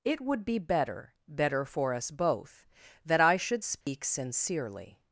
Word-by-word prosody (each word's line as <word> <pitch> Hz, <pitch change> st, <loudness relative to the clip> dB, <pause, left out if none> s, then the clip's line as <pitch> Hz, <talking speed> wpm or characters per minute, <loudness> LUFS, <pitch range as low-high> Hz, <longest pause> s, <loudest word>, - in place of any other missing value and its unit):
It 310 Hz, -, 0 dB
would 270 Hz, -4 st, -2 dB
be 230 Hz, +2 st, -1 dB
better 180 Hz, -, -2 dB
better 145 Hz, -3 st, 0 dB
for 135 Hz, -2 st, -2 dB
us 120 Hz, 0 st, -3 dB
both 165 Hz, +2 st, -2 dB, 0.4 s
that 165 Hz, 0 st, +4 dB
I 165 Hz, +3 st, +8 dB
should 240 Hz, +4 st, -2 dB
speak 140 Hz, -8 st, -5 dB
sincerely. 125 Hz, -, -2 dB
155 Hz, 155 wpm, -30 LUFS, 135-190 Hz, 0.4 s, I